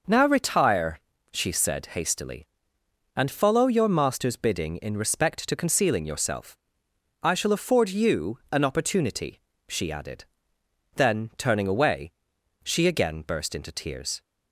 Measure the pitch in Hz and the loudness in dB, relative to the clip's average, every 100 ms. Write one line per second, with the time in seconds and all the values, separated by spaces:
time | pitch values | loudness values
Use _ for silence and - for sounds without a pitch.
0 | - 233 285 277 - 180 135 98 82 80 | 2 4 4 4 2 4 4 4 0 -4
1 | _ _ _ - 95 - - 71 - 90 | _ _ _ -6 -4 -2 -2 -2 -6 -6
2 | 80 - 65 62 - _ _ _ _ _ | -4 -4 -6 -12 -16 _ _ _ _ _
3 | _ - 135 - 202 233 254 226 220 170 | _ -2 -2 2 4 6 4 4 4 4
4 | 139 - 127 - 117 87 78 82 107 104 | 2 0 -4 0 -2 0 -4 -4 -6 -4
5 | 107 - 160 - - - 170 - 190 101 | -2 0 -2 -2 -6 -4 0 2 2 0
6 | 76 73 - 65 - - _ _ _ _ | -4 -4 -4 -6 -10 -20 _ _ _ _
7 | _ _ 160 180 208 208 - 254 208 190 | _ _ -2 0 0 -2 2 2 2 2
8 | 226 113 80 117 _ 143 143 - 160 196 | 2 2 -2 -8 _ 0 2 0 0 0
9 | 127 - 73 - _ _ _ - 82 76 | 0 -4 -10 -12 _ _ _ -6 -4 -6
10 | 67 62 - _ _ _ _ _ _ - | -10 -14 -18 _ _ _ _ _ _ 2
11 | 127 107 110 - 131 104 98 101 143 71 | 2 2 -6 -4 0 0 0 2 0 0
12 | 73 _ _ _ _ _ - - 175 160 | -8 _ _ _ _ _ -6 0 0 2
13 | 85 78 - 80 - 78 73 - 80 65 | -2 -4 -6 -4 -4 -8 -10 -10 -10 -10
14 | 69 - _ _ _ | -8 -10 _ _ _